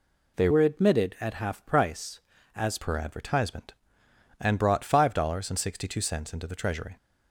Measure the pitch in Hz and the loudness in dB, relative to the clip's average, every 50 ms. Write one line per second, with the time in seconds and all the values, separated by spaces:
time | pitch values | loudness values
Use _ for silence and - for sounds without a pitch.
0 | _ _ _ _ _ _ _ - 92 90 151 156 156 151 147 - 185 208 160 120 | _ _ _ _ _ _ _ 2 4 4 6 6 4 4 4 4 4 4 6 4
1 | 95 - - - 117 110 - - 107 101 98 - _ - - 147 113 82 78 - | 2 0 -4 -8 -8 -8 -6 -4 -6 -6 -6 -8 _ 2 2 2 2 2 -2 -10
2 | - - - - _ _ _ _ _ _ _ 104 110 110 - - - - 80 78 | -12 -14 -14 -18 _ _ _ _ _ _ _ -4 -4 -2 -2 -4 -4 -4 -4 -2
3 | 78 - - - - - - 139 117 - - - _ - - _ _ _ _ _ | -4 -6 -8 -10 -6 -2 -2 -2 -2 -2 -6 -12 _ -16 -20 _ _ _ _ _
4 | _ _ _ _ _ _ _ _ - 107 104 98 104 101 101 - - - - 143 | _ _ _ _ _ _ _ _ 0 0 2 2 4 2 2 2 0 2 4 4
5 | 151 131 - 92 78 78 85 92 95 - 95 - - 98 - - - 92 - 110 | 4 4 2 0 -2 0 -2 -4 -6 -6 -6 -4 -4 -6 -6 -6 -8 -6 -4 -6
6 | - - 85 80 78 - - 82 82 82 90 - - 101 80 - - - 95 _ | -4 -4 -4 -6 -6 -8 -8 -8 -8 -8 -8 -4 -2 -4 -2 -4 -8 -12 -14 _
7 | _ _ _ _ _ _ | _ _ _ _ _ _